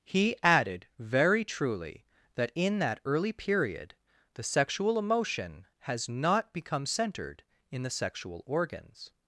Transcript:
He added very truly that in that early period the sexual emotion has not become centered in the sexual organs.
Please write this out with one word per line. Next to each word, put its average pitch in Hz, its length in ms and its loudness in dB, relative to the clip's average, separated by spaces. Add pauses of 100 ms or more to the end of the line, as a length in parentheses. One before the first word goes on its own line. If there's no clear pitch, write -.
He 202 380 2
added 117 460 4 (100)
very 143 480 4
truly 98 600 -4 (300)
that 120 200 0
in 196 240 0
that 120 260 0
early 165 280 0
period 165 640 -2 (400)
the 120 80 -10
sexual 196 540 0
emotion 202 680 -2 (140)
has 123 280 -6
not 160 460 0
become 151 320 -6
centered 95 580 -4 (280)
in 127 120 -6
the 131 60 -4
sexual 92 560 -6
organs. 131 680 -6 (160)